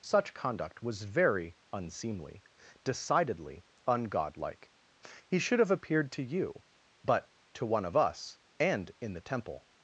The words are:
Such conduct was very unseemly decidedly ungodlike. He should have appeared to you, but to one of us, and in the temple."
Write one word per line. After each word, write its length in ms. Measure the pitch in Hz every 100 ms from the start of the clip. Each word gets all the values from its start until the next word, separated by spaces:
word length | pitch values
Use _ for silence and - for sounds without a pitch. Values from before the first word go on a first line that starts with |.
Such 300 | - 208 196
conduct 480 | - 135 104 80 -
was 220 | 117 104
very 540 | 101 120 175 98 85 - _
unseemly 720 | 104 87 - 117 98 71 - _ _ - -
decidedly 800 | - 123 - 151 156 87 71 80 _ _ -
ungodlike. 840 | 120 113 85 76 76 73 - - _ _ _ - - _
He 120 | 185
should 200 | - 240
have 120 | 196
appeared 420 | 190 - 156 147
to 100 | -
you, 420 | 123 175 - - _ _ _ _
but 280 | - 110 - _ _
to 120 | - 113
one 200 | 110 90
of 100 | 117
us, 420 | 107 - - - _ _
and 320 | 165 127 90 -
in 140 | 117
the 80 | 85
temple." 440 | - 127 - 65 _ _